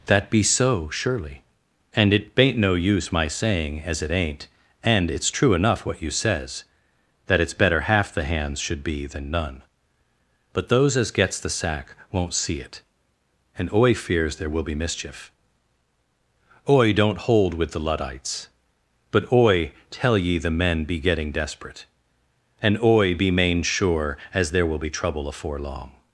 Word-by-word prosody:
"That 100 -1 +3
be 110 - +4
so, 105 -4 +3
surely, 85 - -4 0.5
and 105 -2 +5
it 105 0 +1
bain't 130 +1 +5
no 100 -4 +3
use 90 +1 0
my 80 -3 +1
saying 80 -3 -2
as 85 -1 -4
it 75 - -5
ain't, 80 -4 -3 0.4
and 100 -7 +3
it's - - 0
true - - +3
enough - - +1
what - - -6
you - - -6
says, - - -2 0.6
that - - +3
it's - - -1
better - - +3
half 105 -1 +2
the - - -2
hands 75 -4 -4
should 70 - -4
be 70 -2 -5
than 70 -1 -11
none; 75 -5 -5 0.9
but - - -4
those 135 +3 +4
as 115 -6 +1
gets - - +1
the - - -6
sack - - -4 0.2
won't 90 -1 -3
see - - -1
it, - - -15 0.8
and 90 -1 -4
oi 120 +2 +6
fears 80 -4 -2
there 75 - -6
will 80 +1 -2
be 80 -1 -6
mischief. 85 +2 -7 1.4
Oi 125 -7 +6
don't 105 -1 +2
hold 100 -3 +3
with 85 -1 -3
the 85 - -6
Luddites, 75 -4 -5 0.6
but - - +1
oi 115 -9 +4 0.2
tell 125 -4 +1
ye 90 -3 +1
the 85 +1 -3
men 80 -1 0
be 85 0 -4
getting 80 -3 -1
desperate, 75 0 -7 0.8
and 105 -1 +2
oi 110 -6 +5
be 95 +2 +1
main 90 -1 +2
sure 80 -6 0 0.2
as 90 -4 0
there 90 -2 +2
will 80 -1 -3
be 80 - -5
trouble 75 -3 -4
afore 75 0 -8
long. 70 -1 -11
85 Hz, 170 wpm, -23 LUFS, 80-105 Hz, 1.4 s, oi